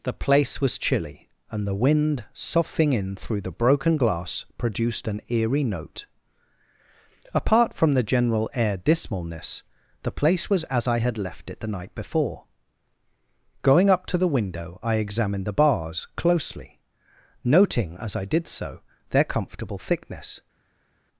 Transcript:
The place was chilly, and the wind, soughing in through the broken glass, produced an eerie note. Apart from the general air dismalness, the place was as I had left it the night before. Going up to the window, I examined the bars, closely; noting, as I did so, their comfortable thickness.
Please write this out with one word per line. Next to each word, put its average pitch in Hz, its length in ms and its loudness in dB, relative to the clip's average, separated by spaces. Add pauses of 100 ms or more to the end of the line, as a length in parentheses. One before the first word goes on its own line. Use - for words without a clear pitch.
The 123 100 -4
place - 460 2
was 131 200 0
chilly, 78 500 -4 (220)
and 104 160 -2
the 98 80 0
wind, 151 580 2
soughing - 580 0
in 98 240 0
through 104 260 -4
the 92 160 -8
broken 143 400 4
glass, 92 480 0 (120)
produced 117 500 -2
an 104 220 -2
eerie 120 360 0
note. 87 420 -6 (1300)
Apart 226 400 4
from 156 180 4
the 131 100 4
general 113 520 2
air 107 240 0
dismalness, 87 840 -2 (420)
the 117 80 -2
place 170 380 0
was 175 180 0
as 123 200 -2
I 120 140 0
had 117 180 0
left 95 320 -6
it - 120 -10
the 107 120 -4
night 98 220 -8
before. 113 500 -4 (1160)
Going 165 260 4
up 190 180 2
to - 120 -2
the 180 100 2
window, 90 540 -2
I 113 140 0
examined 101 500 -2
the 101 80 -4
bars, 98 600 0
closely; - 640 -2 (640)
noting, 123 540 4
as 110 200 -6
I 98 100 -4
did 160 220 0
so, - 340 -8 (280)
their 139 140 4
comfortable - 540 -4
thickness. - 640 -6 (760)